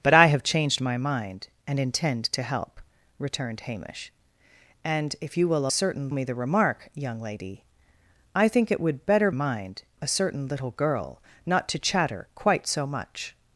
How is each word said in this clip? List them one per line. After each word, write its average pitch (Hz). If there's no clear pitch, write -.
"But 170
I 165
have 147
changed 151
my 127
mind, 120
and 143
intend 131
to -
help," 120
returned 127
Hamish. -
"And, 156
if 160
you 175
will 151
certain 143
me 135
the 127
remark, 139
young 120
lady, 104
I 208
think 226
it -
would 156
better 208
mind 117
a 147
certain 143
little 131
girl, 113
not 180
to 165
chatter 151
quite -
so 143
much!" -